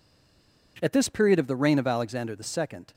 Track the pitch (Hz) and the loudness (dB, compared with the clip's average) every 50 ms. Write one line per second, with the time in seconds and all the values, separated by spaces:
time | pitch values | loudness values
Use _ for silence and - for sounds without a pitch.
0 | _ _ _ _ _ _ _ _ _ _ _ _ _ _ _ - - - - 277 | _ _ _ _ _ _ _ _ _ _ _ _ _ _ _ -4 -4 0 0 0
1 | 254 - - - 214 202 196 165 143 123 135 123 143 147 151 143 123 131 120 120 | 0 0 0 2 4 4 4 4 2 -2 -2 0 2 2 2 2 2 0 -2 -2
2 | 120 110 120 123 117 113 107 98 - - - 175 156 - - 101 90 - _ | -4 -4 -6 -8 -6 -8 -10 -10 -12 -8 -6 -6 -6 -6 -8 -18 -18 -20 _